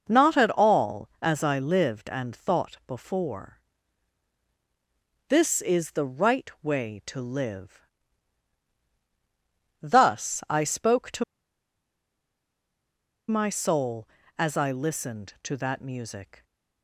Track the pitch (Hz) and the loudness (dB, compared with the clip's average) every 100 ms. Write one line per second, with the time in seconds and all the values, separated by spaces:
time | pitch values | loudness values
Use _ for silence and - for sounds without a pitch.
0 | - 240 302 302 220 - 214 180 104 104 | 4 6 6 4 2 4 6 6 2 -6
1 | - _ 165 151 151 139 135 185 147 107 | -14 _ -2 0 0 0 0 2 2 -2
2 | - 131 123 - - 170 - - - 127 | -10 -8 -8 -8 0 0 0 -12 -12 -12
3 | - 190 165 98 - _ _ _ _ _ | -6 -4 -4 -8 -12 _ _ _ _ _
4 | _ _ _ _ _ _ _ _ _ _ | _ _ _ _ _ _ _ _ _ _
5 | _ _ _ 294 330 - - 175 160 - | _ _ _ 2 4 0 0 0 0 -4
6 | 139 127 214 262 - - 151 143 113 104 | -4 0 2 2 -4 -8 -2 -2 -2 -10
7 | - 139 123 135 127 95 92 _ _ _ | -10 -8 -6 -4 -4 -6 -14 _ _ _
8 | _ _ _ _ _ _ _ _ _ _ | _ _ _ _ _ _ _ _ _ _
9 | _ _ _ _ _ _ _ _ 151 240 | _ _ _ _ _ _ _ _ 4 6
10 | 196 107 - - - 151 151 - 226 247 | 6 2 -8 -10 -2 -2 0 0 2 2
11 | - - - _ _ _ _ _ _ _ | 0 -10 -10 _ _ _ _ _ _ _
12 | _ _ _ _ _ _ _ _ _ _ | _ _ _ _ _ _ _ _ _ _
13 | _ _ - 220 208 - - 156 127 113 | _ _ -4 -2 -2 -2 0 0 -2 -8
14 | - _ _ - 160 156 139 131 156 151 | -14 _ _ -4 -4 0 -2 -2 -4 -4
15 | 135 110 98 _ - 139 131 135 135 127 | -8 -10 -14 _ -10 -6 -4 -6 -8 -10
16 | 113 101 98 - _ _ _ _ | -10 -12 -16 -20 _ _ _ _